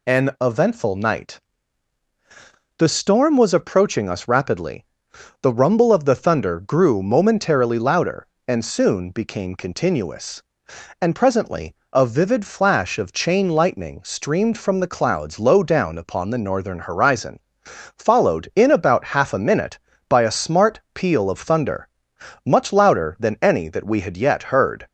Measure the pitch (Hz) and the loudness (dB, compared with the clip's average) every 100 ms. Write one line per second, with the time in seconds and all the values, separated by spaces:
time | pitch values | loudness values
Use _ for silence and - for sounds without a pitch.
0 | - 127 135 - 127 110 196 226 110 95 | 2 0 0 -2 -4 0 -2 0 -6 -2
1 | 110 87 - - _ _ _ _ _ _ | -2 -4 -8 -20 _ _ _ _ _ _
2 | _ _ _ - - _ _ _ 165 - | _ _ _ -20 -20 _ _ _ 0 0
3 | - 214 302 277 214 170 - 190 202 - | 2 2 4 4 4 2 2 2 2 0
4 | 98 87 - 123 131 104 78 50 _ _ | -4 -6 0 0 2 -6 -6 -12 _ _
5 | _ - - _ 135 117 139 220 240 196 | _ -20 -20 _ -2 2 2 4 4 4
6 | 143 127 175 156 95 85 98 147 180 104 | 2 0 2 0 -2 -6 -4 2 2 2
7 | 95 127 208 220 - 143 120 117 120 175 | 2 2 2 0 0 0 2 0 0 0
8 | 107 - _ _ - 120 - - 254 104 | -2 -6 _ _ -4 -4 -2 0 0 0
9 | 90 110 107 110 92 92 92 87 180 156 | -4 -8 -8 -6 -8 -8 -10 -4 -2 -2
10 | 85 57 - - _ _ - - - - | -4 -10 -14 -16 _ _ -20 -20 -20 -4
11 | 170 160 262 233 - 82 80 _ _ 131 | -4 2 2 2 -4 -8 -10 _ _ 0
12 | 127 120 190 254 196 - 196 143 92 - | 2 0 0 -2 -4 0 2 2 -2 -6
13 | 95 - - 190 190 156 175 - 82 69 | -6 -4 -2 0 2 2 0 -2 -12 -12
14 | - - 147 165 226 214 - 190 180 - | -14 -10 -4 -2 -2 -2 -2 -2 -4 -2
15 | 139 85 78 80 113 196 165 156 87 82 | -2 -2 -6 -2 2 4 4 0 0 -8
16 | 85 95 92 120 98 95 95 87 90 87 | -8 -6 -4 -6 -4 -6 -6 -10 -8 0
17 | 131 117 71 - _ _ - - - _ | 2 2 -6 -16 _ _ -20 -20 -20 _
18 | - 240 127 82 - - 254 180 156 120 | 2 4 4 0 -2 2 4 4 2 0
19 | - 139 139 98 120 147 76 - _ _ | 0 -2 -2 -2 0 0 -2 -12 _ _
20 | _ 123 113 - - 165 220 - _ - | _ 2 2 -2 -2 2 2 0 _ -6
21 | 185 143 95 90 - 160 117 65 - _ | -2 0 -2 -6 -2 -2 -2 -6 -12 _
22 | _ _ - - - 208 - 202 202 113 | _ _ -20 -10 0 2 2 4 4 2
23 | 78 80 110 107 196 127 82 101 98 110 | -2 -2 -4 0 0 0 -4 -8 -4 -4
24 | 92 87 131 104 - 131 92 53 - | -4 -2 -2 -2 0 0 0 -4 -16